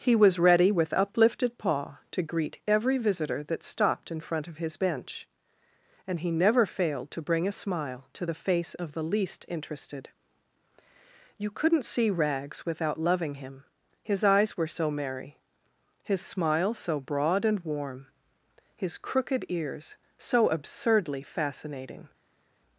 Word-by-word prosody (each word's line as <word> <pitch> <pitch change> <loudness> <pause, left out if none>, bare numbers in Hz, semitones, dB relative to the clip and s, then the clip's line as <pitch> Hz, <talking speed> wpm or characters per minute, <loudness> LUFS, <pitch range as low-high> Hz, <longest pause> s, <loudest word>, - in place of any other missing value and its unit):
He 245 -2 +5
was 200 -5 +7
ready 180 +2 +7
with 165 -5 +1
uplifted 230 +4 +3
paw 140 -7 -2
to 180 - -2
greet 160 -1 -3
every 220 +6 +3
visitor 185 - -1
that 165 +2 -4
stopped 210 -2 0
in 165 -1 -5
front 160 -1 -4
of 165 -2 -12
his 160 -1 -4
bench 165 -8 -3 0.8
and 175 -3 -3
he 175 -1 -1
never 210 +8 +5
failed 150 -9 -3
to 165 - -5
bring 165 +3 +1
a 200 - -2
smile 145 -9 -4
to 175 - -3
the 165 -2 -3
face 170 -1 -1
of 170 -4 -7
the 160 - -4
least 190 +4 -2
interested. 150 -4 -7 1.3
You 210 0 -4
couldn't 320 +5 +2
see 225 -4 +3
Rags 150 -4 -1
without 160 -2 -2
loving 165 -3 +1
him, 135 0 -12 0.4
his 205 -1 -1
eyes 200 +1 +5
were 165 -2 -1
so 160 -1 -1
merry, 140 0 -6 0.6
his 195 -3 0
smile 180 +3 0
so 160 -8 -1
broad 150 - 0
and 215 -4 +2
warm, 145 -4 -5 0.7
his 180 -3 -4
crooked 260 0 -1
ears 155 -4 -5 0.2
so 240 -2 +3
absurdly 160 - +1
fascinating. 145 -3 -6
170 Hz, 145 wpm, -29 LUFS, 150-200 Hz, 1.3 s, was